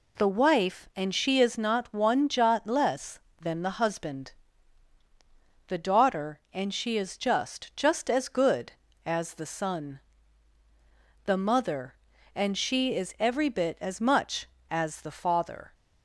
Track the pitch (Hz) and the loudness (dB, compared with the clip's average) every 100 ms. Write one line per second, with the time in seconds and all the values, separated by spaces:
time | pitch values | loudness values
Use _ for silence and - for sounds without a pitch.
0 | _ - 202 196 285 285 185 - - - | _ 0 0 4 4 4 2 -4 -16 -4
1 | 190 180 - 269 240 233 214 233 240 208 | -2 0 2 4 4 2 0 -2 -2 0
2 | 214 262 285 - 226 226 208 262 247 135 | 2 4 2 4 4 4 0 0 2 0
3 | - - _ _ 165 165 185 185 226 190 | -10 -16 _ _ -4 -2 -4 0 -2 0
4 | 160 135 135 - _ _ _ - _ _ | -8 -8 -12 -18 _ _ _ -20 _ _
5 | _ _ _ - _ _ - 180 190 202 | _ _ _ -20 _ _ -6 -6 2 6
6 | 262 160 151 147 _ 185 196 190 240 220 | 6 2 -8 -10 _ -6 -4 -4 -2 -2
7 | 185 - 254 175 - - - - 285 330 | -2 -4 0 0 0 -12 -14 0 2 2
8 | - 240 254 - 262 131 117 - _ _ | 0 0 0 2 2 2 -4 -18 _ _
9 | - 165 165 - 156 - 196 175 143 139 | -4 -2 -4 -10 -12 -6 -4 -4 -8 -14
10 | _ _ _ _ _ _ _ _ _ _ | _ _ _ _ _ _ _ _ _ _
11 | _ _ - 190 196 254 240 143 127 _ | _ _ -2 0 2 2 0 -6 -8 _
12 | _ _ - - 202 190 - 262 262 170 | _ _ -14 -4 -2 -2 -2 0 0 -2
13 | 185 - 226 254 294 208 165 - 190 190 | -4 -2 0 2 -2 0 -4 -4 -8 -2
14 | 233 277 - - - _ _ 165 160 - | 2 2 0 -10 -10 _ _ -4 -4 -6
15 | 151 - 180 170 165 - - _ _ _ | -14 -4 0 0 -2 -10 -16 _ _ _